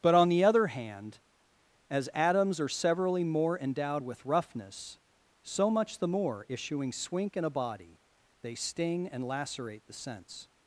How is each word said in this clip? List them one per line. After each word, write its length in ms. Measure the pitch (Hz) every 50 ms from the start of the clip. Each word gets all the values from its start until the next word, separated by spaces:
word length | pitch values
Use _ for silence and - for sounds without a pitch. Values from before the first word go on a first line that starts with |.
But, 140 | - 170 170
on 140 | 175 175 175
the 140 | 170 175 185
other 240 | 208 220 226 220
hand, 520 | 160 120 135 117 110 104 98 104 107 - - _ _ _ _ _ _ _ _ _ _ _ _ _ _
as 200 | 143 139 131 - -
atoms 460 | - 156 170 180 196 196 196 185 156
are 100 | 147 139
severally 540 | - - - 170 170 180 185 185 180 180 175
more 360 | 165 156 156 160 165 175 -
endowed 440 | 135 135 127 147 143 143 147 147
with 240 | 127 123 117 - -
roughness, 760 | 127 147 175 160 - - 120 98 95 - - - - - _ _ _ _ _ _ _ _ _
so 280 | _ - - - 196 214
much 280 | 220 220 214 - - -
the 100 | 185 170
more, 380 | 175 202 202 147 110 101 107 -
issuing 440 | 131 - - - 156 143 139 127
swink 440 | - - - - 175 185 202 202 -
in 80 | 190 165
a 60 | 156
body, 480 | 139 147 127 120 110 98 87 82 85 _ _ _ _ _ _ _ _ _
they 120 | - 117 117
sting 540 | - - - - - 170 170 170 175 180 190
and 160 | 143 123 127
lacerate 600 | 123 131 143 143 - - - 123 113 107 107 _
the 60 | -
sense. 560 | 104 - - 139 117 98 85 - - - - _ _ _ _